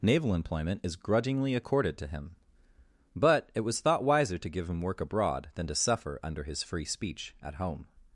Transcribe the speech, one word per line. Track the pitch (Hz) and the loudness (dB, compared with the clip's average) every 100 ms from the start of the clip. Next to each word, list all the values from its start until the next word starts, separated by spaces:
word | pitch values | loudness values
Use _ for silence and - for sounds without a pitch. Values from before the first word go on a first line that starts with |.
Naval | 101 156 139 | 6 4 4
employment | 87 - 80 80 98 | 0 0 -2 -2 -2
is | 90 | -4
grudgingly | 76 - 110 123 135 135 | -6 2 2 2 0 0
accorded | 123 - 139 101 73 | -2 0 2 2 -2
to | 71 | -6
him; | 73 76 - _ _ _ - - _ _ | -6 -8 -14 _ _ _ -20 -20 _ _
but | - 151 147 - | 2 4 4 2
it | 120 | -4
was | 113 113 | -2 0
thought | 151 165 | 2 2
wiser | 131 147 131 87 | 4 4 2 -2
to | 90 | -4
give | 87 85 | -4 -2
him | 85 | -2
work | 90 - | -2 -2
abroad | 73 104 90 65 - | -2 2 2 0 -6
than | - 85 | -6 -4
to | |
suffer | 78 - 113 - 71 | 0 2 2 -2 -6
under | 78 76 | -6 -6
his | 73 73 | -6 -6
free | - 87 | -4 -4
speech | 76 - 98 67 - - | -4 -6 -6 -6 -12 -12
at | 71 | -12
home. | 73 92 71 - - - | -4 -4 -4 -12 -20 -20